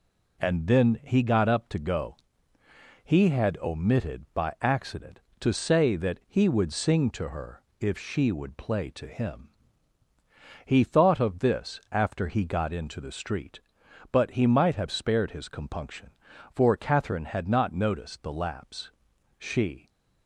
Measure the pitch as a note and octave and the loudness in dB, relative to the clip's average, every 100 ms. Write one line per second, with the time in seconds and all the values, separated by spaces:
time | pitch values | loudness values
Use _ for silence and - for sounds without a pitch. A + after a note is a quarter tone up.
0 | _ _ _ _ F2+ F2 D#2+ B2+ A#2+ A2 | _ _ _ _ -2 -2 4 6 6 2
1 | - C3 A#2+ A2+ G#2+ A#2 _ E2+ D2+ E2+ | 0 0 4 2 4 2 _ -6 -2 -4
2 | B1+ - _ _ _ _ _ - - - | -4 -14 _ _ _ _ _ -20 -20 -20
3 | - E3 G3 C3+ G#2+ D#2 E2 D#2+ F#2 C3 | 2 4 4 4 0 0 -6 -2 2 2
4 | E2 B1+ C#2 - D#2+ - A#2+ C3+ - - | 0 -10 -8 -4 -4 -2 0 0 -4 -12
5 | - - _ _ B2 - - E3 D3 F2+ | -12 -20 _ _ -2 -2 2 4 4 2
6 | F2+ F2+ _ F#3+ G3+ A2+ E2+ - - D#3+ | -2 -4 _ 2 2 2 0 -2 0 2
7 | C3+ - D2+ C#2+ A#1+ - _ _ G#2 F#2+ | 2 -2 -8 -8 -12 -16 _ _ -4 -4
8 | - - C3 D#2+ C#2+ - - G#2+ D2 - | -6 0 0 0 -6 -10 -4 -4 -4 -10
9 | D#2 - A2 B1+ - _ _ _ _ _ | -14 -6 -6 -8 -20 _ _ _ _ _
10 | _ _ _ _ - - - C3 A#2+ D3+ | _ _ _ _ -20 -20 2 2 4 6
11 | F#3 D#3 A#2 F2 C3 C#2+ - - _ G#2 | 4 4 -2 0 -2 -2 -6 -18 _ -2
12 | G#2 - E2+ A2 F2 F2 D#2+ E2+ D#2+ - | -2 -2 -4 -2 -2 -2 -4 -6 -8 -10
13 | C2+ - - G2 B1+ - _ _ _ - | -12 -14 -6 -6 -6 -20 _ _ _ -20
14 | - B2+ A2 A#2 B2 B2 F3 C#3+ F2 - | 0 0 0 2 4 4 4 0 -6 -4
15 | - A2+ G2 D#2+ - - D2 - D2 - | 0 0 -2 -6 -12 -12 -8 -10 -10 -16
16 | - _ _ - - - B2 G2+ - D3 | -20 _ _ -20 -14 2 4 4 2 0
17 | - F2+ D#2+ G2+ F2 B2 A2 E2 G#2+ G2 | 0 -6 -4 -6 0 0 0 0 -2 -2
18 | - - F2+ D2+ E2+ C2+ - - - _ | -8 -12 -10 -6 -6 -8 -14 -16 -16 _
19 | _ _ _ _ - B2+ G2 B1+ _ _ | _ _ _ _ -4 -2 -2 -4 _ _
20 | _ _ | _ _